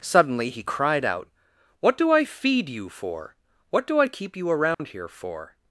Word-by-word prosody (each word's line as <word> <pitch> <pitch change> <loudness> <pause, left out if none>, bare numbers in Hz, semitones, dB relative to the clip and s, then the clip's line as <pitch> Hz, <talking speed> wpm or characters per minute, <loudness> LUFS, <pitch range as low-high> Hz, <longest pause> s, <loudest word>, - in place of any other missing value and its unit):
Suddenly 125 -9 +4
he 115 -3 -11
cried 145 +5 0
out, - - -3 0.5
"What - - +4
do 330 -1 +2
I 310 -1 +6
FEED 265 - 0
you 105 -7 -9
for? 80 -3 -10 0.3
What 260 - +1
do 305 0 +1
I 285 - +6
keep 200 -6 -11
you 180 -2 -4
around 160 -1 +1
here 90 -7 -11
for? - - -12
160 Hz, 190 wpm, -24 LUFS, -, 0.5 s, I